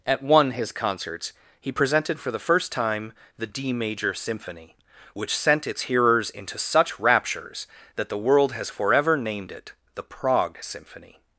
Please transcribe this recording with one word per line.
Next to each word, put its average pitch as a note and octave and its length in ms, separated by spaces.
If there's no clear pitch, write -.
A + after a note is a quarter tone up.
At C3+ 180
one C#3+ 280
his A#2+ 200
concerts F#2 640
he C#3 120
presented D3 480
for C3 120
the A2+ 80
first - 320
time A2 420
the A2+ 100
D C3 280
major A2 400
Symphony E2+ 640
which G#2 180
sent D3+ 320
its A2+ 160
hearers A#2 460
into G#2 300
such - 400
raptures G#2 640
that G#2+ 140
the G#2 100
world C3+ 340
has A2 160
forever C#3 480
named G#2+ 340
it - 220
the G2+ 80
"Prague" A2 560
Symphony. - 600